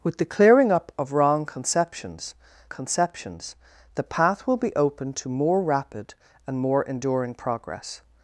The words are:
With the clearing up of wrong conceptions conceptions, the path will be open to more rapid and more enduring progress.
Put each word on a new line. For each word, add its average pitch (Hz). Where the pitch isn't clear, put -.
With 170
the 175
clearing 226
up 170
of 139
wrong 147
conceptions 127
conceptions, -
the 143
path 175
will 254
be 240
open 139
to -
more 151
rapid 139
and 131
more 131
enduring 127
progress. -